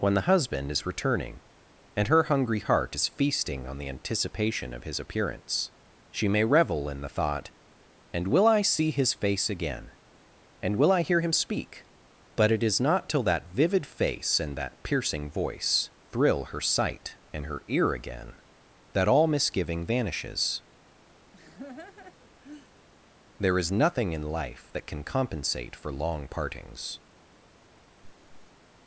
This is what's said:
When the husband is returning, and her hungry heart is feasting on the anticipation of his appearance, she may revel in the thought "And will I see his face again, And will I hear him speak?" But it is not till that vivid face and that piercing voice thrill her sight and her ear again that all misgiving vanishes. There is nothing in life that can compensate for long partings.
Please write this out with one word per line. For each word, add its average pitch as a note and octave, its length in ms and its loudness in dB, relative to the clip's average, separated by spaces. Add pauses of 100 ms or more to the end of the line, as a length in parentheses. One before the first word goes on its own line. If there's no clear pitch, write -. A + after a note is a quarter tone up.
When G2+ 140 4
the G2 160 2
husband C#2+ 400 2
is D2 160 -2
returning, F2+ 540 -2 (540)
and G#2 120 2
her D#3 160 6
hungry B2 380 2
heart E2+ 360 0
is - 140 -2
feasting D2+ 580 -2
on C2+ 120 -6
the C#2+ 100 -6
anticipation G#2 840 -4
of A#1+ 120 -10
his D2 160 -6
appearance, - 720 -4 (360)
she - 200 0
may G#2 160 4
revel A2+ 440 2
in C#2 120 -6
the C#2+ 80 -6
thought D2 420 -2 (640)
"And F2 160 -2
will E3+ 180 6
I A3 160 6
see D#3 300 0
his C3+ 200 2
face - 380 0
again, D2 400 -4 (720)
And G2+ 140 0
will D3+ 160 6
I F3+ 100 4
hear F3 180 2
him E3 120 0
speak?" - 560 -4 (480)
But G#2+ 160 6
it G#2+ 100 4
is A2 180 2
not D3+ 300 2
till C3 140 0
that F2 260 0
vivid D#3 380 2
face - 500 -2
and D2 180 -4
that C2+ 280 -8
piercing D2+ 480 -2
voice - 580 -2 (200)
thrill A2 340 2 (100)
her D2 60 -4
sight - 560 -2 (160)
and D2+ 140 -4
her D2+ 200 -8
ear C3+ 260 2
again A#1 440 -8 (560)
that F#2+ 160 4
all C#3+ 180 6
misgiving F2 580 0
vanishes. - 800 -4 (2750)
There F#2 220 2
is F2 140 0
nothing A2+ 400 2
in D2+ 100 -2
life D2+ 520 -6
that - 120 -6
can D2 160 -8
compensate D2 720 -4
for D2 180 -8
long D2 360 -4
partings. - 720 -8 (1900)